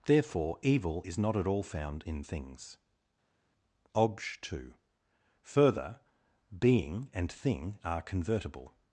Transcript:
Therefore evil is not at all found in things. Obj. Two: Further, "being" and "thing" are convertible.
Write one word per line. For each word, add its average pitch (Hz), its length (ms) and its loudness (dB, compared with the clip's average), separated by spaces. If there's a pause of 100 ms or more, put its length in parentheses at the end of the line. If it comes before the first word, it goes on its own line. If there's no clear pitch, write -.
Therefore 117 580 2
evil 90 400 0
is 92 160 -6
not 104 160 2
at 92 120 0
all 98 160 0
found 76 420 -6
in 78 180 -6
things. 67 580 -10 (1160)
Obj. 110 480 2
Two: 64 320 -10 (680)
Further, 120 600 2 (540)
"being" 110 600 2
and 87 180 -2
"thing" 101 500 -4
are 85 200 -4
convertible. 85 720 -4 (180)